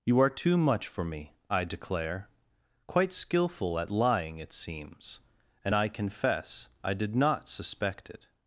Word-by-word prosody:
You 120 +2 +5
are 135 +1 +8
too 175 +6 +3
much 135 -10 +3
for 90 - -5
me, 75 -3 -8 0.2
I - - +2
declare! 90 +2 -4 0.6
Quite 185 +1 +3
skillful 175 - +1
at 85 +4 -3
lying, 105 -8 +2
it 80 - -12
seems; 75 -3 -5 0.5
and 100 +1 +3
I 105 +1 +4
confess 105 -2 -2
I 95 - +1
did 105 +3 -3
not 150 +4 +3
suspect - - -2
it. - - -16
105 Hz, 155 wpm, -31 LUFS, 85-135 Hz, 0.6 s, are